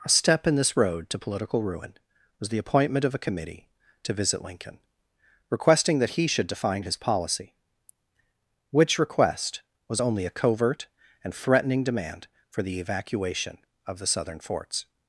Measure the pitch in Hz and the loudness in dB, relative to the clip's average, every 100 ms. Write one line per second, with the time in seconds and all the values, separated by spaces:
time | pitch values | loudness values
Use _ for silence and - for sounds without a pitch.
0 | - - - 160 170 143 135 - 98 85 | 2 2 4 4 4 4 2 4 2 0
1 | 80 98 - 101 107 120 104 85 - - | -6 -8 -6 -6 -2 -2 -2 -6 -10 -20
2 | _ _ _ _ 101 110 - 139 143 135 | _ _ _ _ -4 -4 4 4 4 2
3 | 139 - - 90 80 82 _ _ _ _ | 0 -2 -4 -4 -6 -14 _ _ _ _
4 | - 101 95 95 90 90 - - _ _ | -6 -2 -2 -2 -8 -14 -18 -18 _ _
5 | _ _ _ _ _ 117 - 160 - 147 | _ _ _ _ _ 2 6 6 4 2
6 | 117 - 165 - 98 95 110 95 90 - | 2 0 0 0 -2 -2 -2 -2 -4 -4
7 | - 101 82 - 98 _ _ _ - _ | 0 0 -2 -6 -8 _ _ _ -20 _
8 | _ _ _ _ _ _ _ 139 160 - | _ _ _ _ _ _ _ 4 4 4
9 | 151 - 110 - - - _ _ _ 113 | 0 4 2 2 -8 -10 _ _ _ -2
10 | 120 107 87 - 123 110 117 147 - _ | 0 0 -4 0 0 2 0 -2 -12 _
11 | _ _ 95 - - 127 135 131 131 117 | _ _ -10 -6 2 4 4 0 0 -2
12 | 80 85 - _ _ - 95 92 85 98 | -6 -12 -18 _ _ -6 -4 -6 -4 -6
13 | - 110 92 90 92 - _ _ - 92 | -4 -4 -4 -4 -8 -12 _ _ -12 -6
14 | 95 98 82 82 - 87 - - - _ | -4 -4 -6 -12 -8 -8 -6 -10 -12 _